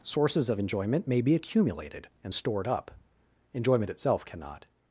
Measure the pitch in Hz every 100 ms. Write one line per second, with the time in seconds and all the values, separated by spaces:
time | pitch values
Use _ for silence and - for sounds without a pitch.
0 | - 151 147 - 120 104 101 104 101 147
1 | 131 123 120 160 - 220 156 80 76 -
2 | - _ 98 - 135 101 110 104 - -
3 | _ _ _ _ _ 127 120 123 98 85
4 | 139 101 - 87 73 73 - _ _